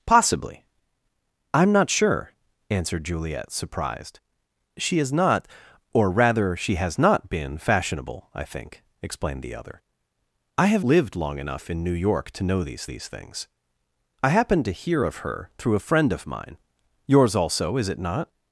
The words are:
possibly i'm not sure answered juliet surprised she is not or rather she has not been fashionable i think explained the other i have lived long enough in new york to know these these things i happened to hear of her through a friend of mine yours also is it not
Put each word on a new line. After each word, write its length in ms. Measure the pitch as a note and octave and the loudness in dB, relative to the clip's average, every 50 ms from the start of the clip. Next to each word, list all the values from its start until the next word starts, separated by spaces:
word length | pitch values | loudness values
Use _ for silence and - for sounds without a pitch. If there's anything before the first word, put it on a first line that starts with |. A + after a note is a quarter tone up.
| _ | _
possibly 600 | - A#3 A#3 - - - D#2 - - - - _ _ _ _ _ _ _ _ _ _ _ _ _ _ _ _ _ _ - | 6 4 6 6 4 -2 -2 -4 -12 -14 -18 _ _ _ _ _ _ _ _ _ _ _ _ _ _ _ _ _ _ 2
i'm 180 | C#3+ F3+ G3+ | 4 4 6
not 180 | G#3 G3+ F#3 - | 4 4 4 2
sure 440 | - - G#3+ G#3 A#2 - - - _ _ _ _ _ _ _ _ | 2 2 2 2 2 -2 -4 -10 _ _ _ _ _ _ _ _
answered 340 | G#2+ F#2+ E2 - F2+ E2 D2+ | -2 -2 -2 -2 -4 -6 -4
juliet 480 | D#2+ E2+ E2 D#2+ D#2+ D2+ B1 - _ | -4 -6 -4 -4 -6 -6 -8 -8 _
surprised 680 | - - - D#2 - F#2 D2+ C2 A1+ - - - _ - _ _ _ _ _ _ _ _ _ _ _ | -8 -10 -8 -8 -6 -6 -6 -6 -6 -8 -14 -18 _ -20 _ _ _ _ _ _ _ _ _ _ _
she 220 | - - - F3+ D#3+ | -8 -6 -2 0 0
is 140 | D3 B2+ C#3 | 0 0 0
not 340 | E3 F#3+ E3 A#2 F#2+ - - - - - - _ _ _ _ _ | 0 2 2 2 0 -2 -8 -20 -20 -20 -20 _ _ _ _ _
or 160 | A#2 G#2+ F#2+ | 2 2 4
rather 460 | F2 A2 A#2+ A#2+ A2+ A2+ G2+ F#2 F2 | 4 4 4 6 4 2 0 0 -2
she 200 | - - - G#2 | -4 -2 -2 -2
has 220 | E2+ F#2+ F2 - | -2 -2 -2 0
not 320 | - D3 G3+ G#3+ - - - | 2 4 4 4 2 -2 -6
been 280 | - E2 D2 C2 C#2+ | -6 -6 -6 -6 -8
fashionable 720 | D#2 - - A2 F#2 E2+ - E2+ D2 C2 C#2 A#1+ - _ _ _ | -6 0 0 0 0 0 -2 -6 -6 -8 -10 -12 -14 _ _ _
i 120 | - D2 | -12 -10
think 360 | - - C2 A1 - - - _ _ _ _ | -10 -10 -14 -12 -14 -20 -20 _ _ _ _
explained 420 | - F#2 - _ - D#2 C#2 C2 A#1+ | -12 -12 -8 _ -6 -6 -6 -8 -10
the 100 | A#1+ A#1 | -10 -12
other 280 | A#1 A#1 - - - _ _ _ _ _ _ _ _ _ _ _ _ _ _ _ | -12 -14 -16 -20 -20 _ _ _ _ _ _ _ _ _ _ _ _ _ _ _
i 100 | - F3+ | 2 2
have 180 | G#3 A3 G#3 E3 | 4 4 2 4
lived 320 | A#2+ D3+ F3+ C#3+ F#2+ - | 4 4 4 4 2 -4
long 220 | F2+ D#2+ D2 D2 C#2 | -4 -4 -4 -4 -6
enough 300 | C#2 C#2+ C2+ D2 - - | -6 -6 -6 -8 -6 -6
in 140 | F2 E2 | -6 -4
new 100 | E2+ F2+ | -2 -2
york 380 | F2 E2+ F2+ G#2 G2 C#2+ - - | -2 0 0 0 0 0 -2 -8
to 140 | - - F#2+ | -6 -4 0
know 180 | F2+ F#2+ F#2 | 0 0 0
these 240 | E2+ C#2+ A#1 - - | 0 -4 -8 -10 -10
these 240 | - - - - | -12 -12 -12 -12
things 400 | - - G1+ G1+ - - - - _ _ _ _ _ _ _ _ _ _ _ _ _ _ _ | -14 -14 -14 -16 -14 -14 -14 -14 _ _ _ _ _ _ _ _ _ _ _ _ _ _ _
i 80 | - C3+ | 0 2
happened 360 | E3 A3 A#3+ - G#3 E3+ A#2 | 4 2 2 2 2 0 2
to 60 | G#2 | -2
hear 320 | F2 - - E3+ E3+ D3+ G#2 | -4 -4 -4 -2 0 0 0
of 200 | D#2+ - - - | -2 -4 -6 -8
her 260 | C#2 G#1 - F2 - _ | -8 -8 -8 -12 -16 _
through 180 | - - A2+ G#2+ | -6 0 0 0
a 120 | G2+ - | 0 2
friend 240 | - D#3+ D#3 D#3 B2 | 2 2 4 4 2
of 140 | E2+ D2 - | 0 -2 -6
mine 320 | D#2+ B1 G#1 G1+ - - _ _ _ _ _ _ _ _ _ _ | -10 -10 -10 -12 -14 -18 _ _ _ _ _ _ _ _ _ _
yours 260 | - C3+ C#3 C3 G#2+ F#2+ | 4 6 6 6 6 4
also 440 | G2+ E2+ D#2 - - F2 D#2 A2 | 2 0 0 0 -2 -2 -2 -2
is 100 | C3+ G#2+ | -2 -2
it 100 | F#2+ - | -4 -4
not 320 | - F#2 F2 F2+ C3+ - _ _ _ _ _ | -4 -4 -4 -4 -4 -6 _ _ _ _ _